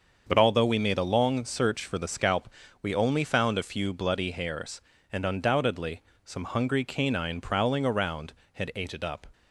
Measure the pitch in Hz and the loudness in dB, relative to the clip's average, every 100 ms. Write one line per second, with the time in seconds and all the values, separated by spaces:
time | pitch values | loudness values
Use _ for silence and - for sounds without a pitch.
0 | _ _ - 107 110 110 117 110 107 92 | _ _ 2 6 6 6 2 2 2 0
1 | 90 110 123 131 120 - 117 107 - 92 | 2 4 4 0 -4 0 0 0 -6 -6
2 | 85 - 101 92 - - - _ 104 101 | -6 0 2 2 -2 -20 -20 _ -2 2
3 | 120 147 151 127 117 98 85 101 98 90 | 2 0 2 2 4 0 -4 -4 -4 -2
4 | 92 92 90 85 85 78 - - _ _ | -2 0 -2 -4 -6 -6 -10 -14 _ _
5 | _ 95 92 95 117 139 131 85 82 82 | _ -4 -2 0 2 2 2 -2 -6 -8
6 | _ _ - - - 117 123 135 127 - | _ _ -12 -10 -4 -2 0 -2 -2 -2
7 | 139 104 85 85 - 98 117 139 135 104 | 0 0 -2 -6 -2 2 2 2 0 0
8 | 92 80 78 - _ - 92 - 87 78 | -2 -4 -10 -16 _ -8 -6 -6 -8 -6
9 | 87 71 - - _ | -6 -8 -14 -20 _